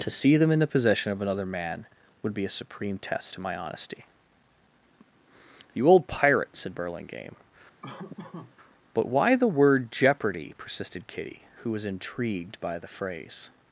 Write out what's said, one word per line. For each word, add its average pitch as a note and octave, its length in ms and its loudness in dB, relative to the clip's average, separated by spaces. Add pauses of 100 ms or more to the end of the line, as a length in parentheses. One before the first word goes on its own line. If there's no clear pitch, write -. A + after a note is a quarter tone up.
To - 80 -4
see C#3 260 6
them D#3+ 140 6
in D#3 80 4
the D#3 80 4
possession A#2 460 2
of G2 100 -4
another G2 240 -2
man F2 400 -6 (380)
would G#2+ 100 -2
be G#2 100 -2
a G2 60 -2
supreme - 480 -6
test - 380 -6
to F2+ 80 -10
my F#2 160 -6
honesty." - 480 -10 (1700)
"You B2+ 160 4
old F3+ 180 8
pirate!" - 480 2
said - 180 -4
Burlingame. E2+ 640 -10 (1600)
"But - 160 0
why E3+ 260 2
the B3 120 2
word C#3 440 4
jeopardy?" G#2+ 640 2
persisted - 520 -8
Kitty, - 360 -12 (200)
who A#2 80 -2
was G#2+ 120 -4
intrigued G2+ 760 -6
by F2 180 -4
the F#2 80 -14
phrase. E2+ 640 -8 (220)